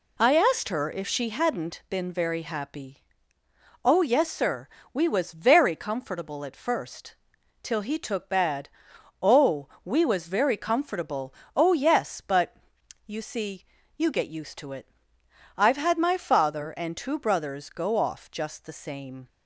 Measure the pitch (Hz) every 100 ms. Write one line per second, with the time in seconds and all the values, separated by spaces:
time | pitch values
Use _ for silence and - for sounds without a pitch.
0 | _ _ 233 311 440 494 - 165 151 -
1 | 196 - 233 220 330 226 165 - _ 190
2 | 180 175 165 165 151 156 143 147 135 139
3 | _ _ _ _ _ _ _ _ 233 339
4 | 302 247 330 - 220 127 135 - - 262
5 | 330 208 165 160 170 339 247 156 214 226
6 | - 175 160 147 143 - - 233 127 -
7 | - _ _ _ _ _ - 220 202 311
8 | - 196 _ 190 170 143 147 _ - -
9 | - _ 190 262 262 147 143 - - 269
10 | 320 190 165 190 285 208 - 233 285 180
11 | 160 143 131 - - - 349 330 285 320
12 | - - - 185 170 _ _ _ _ -
13 | - 214 - 240 208 190 _ _ _ -
14 | 320 208 143 156 147 - 143 135 - _
15 | _ _ _ _ - - 208 277 320 339
16 | 349 370 - 220 151 151 151 - 170 165
17 | - 302 220 185 151 139 - - 175 220
18 | 139 - - - 151 - - - - 139
19 | 135 131 123 _